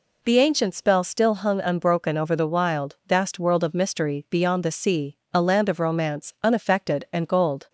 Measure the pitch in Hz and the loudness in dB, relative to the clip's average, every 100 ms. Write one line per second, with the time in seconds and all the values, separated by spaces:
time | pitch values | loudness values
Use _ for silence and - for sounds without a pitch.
0 | _ _ - 240 294 294 202 - - 190 | _ _ 2 4 4 2 -2 0 2 2
1 | 180 - 226 202 202 196 180 175 175 175 | 0 0 0 2 -2 -2 -2 0 2 0
2 | - 151 156 160 156 170 175 151 143 - | 0 -2 -2 -2 0 0 0 -2 -6 -12
3 | _ 185 196 - 175 175 165 175 190 - | _ 0 0 -2 0 2 0 -2 -4 -2
4 | 151 143 - 175 180 185 165 - 208 170 | -4 -4 -4 0 0 0 -2 -2 -2 -2
5 | 143 - _ 180 175 196 196 170 165 165 | -4 -10 _ 0 2 2 0 0 -2 0
6 | 160 147 - _ 165 165 - 190 - 147 | -2 -6 -12 _ 0 0 0 0 0 -4
7 | - 175 165 185 170 139 - | -2 -6 0 0 0 -2 -8